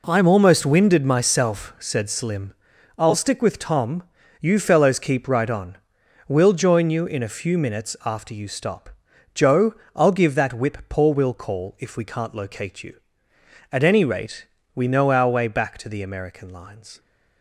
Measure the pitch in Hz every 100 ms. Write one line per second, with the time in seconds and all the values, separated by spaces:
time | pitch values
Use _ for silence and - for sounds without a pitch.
0 | - 180 175 202 196 160 143 160 208 170
1 | 135 123 120 - 120 101 - - - 117
2 | 101 - 117 101 98 _ _ _ _ -
3 | 165 165 - 254 214 - - 151 117 175
4 | - _ _ _ 151 208 - 165 143 127
5 | - 131 131 123 113 110 90 95 _ _
6 | _ _ - 143 190 175 180 170 165 160
7 | 170 135 110 - 170 175 135 104 113 -
8 | 117 110 - 107 101 - 110 92 - -
9 | _ _ _ - 139 156 220 - _ -
10 | 170 185 165 139 135 117 139 - - -
11 | 151 143 131 117 - 95 95 _ 127 -
12 | 110 - 113 110 98 - 101 - - -
13 | _ _ _ _ _ - _ 135 160 214
14 | 147 92 101 - - _ _ - 123 131
15 | 139 131 127 123 117 107 110 - 113 104
16 | 95 95 92 - 92 90 92 107 104 -
17 | _ _ _ _